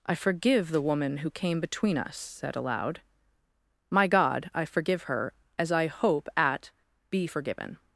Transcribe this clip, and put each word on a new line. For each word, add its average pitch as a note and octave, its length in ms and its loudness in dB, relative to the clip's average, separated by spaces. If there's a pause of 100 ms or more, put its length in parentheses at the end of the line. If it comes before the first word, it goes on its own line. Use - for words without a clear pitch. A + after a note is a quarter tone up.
'I E3+ 100 0
forgive F#3+ 540 2
the D#3+ 120 2
woman D3 360 0
who D3+ 120 -4
came E3+ 300 -2
between E3+ 380 0
us,' - 200 -4
said - 380 -8
aloud. B2+ 460 -4 (880)
'My G3 180 6
God, D#3+ 460 4
I D#3+ 120 -2
forgive E3+ 380 0
her A#2+ 320 -4 (240)
as E3+ 140 0
I E3 160 2
hope D#3 480 0
at C#3+ 340 0 (400)
be F#3 160 0
forgiven!' C#3+ 560 -6 (160)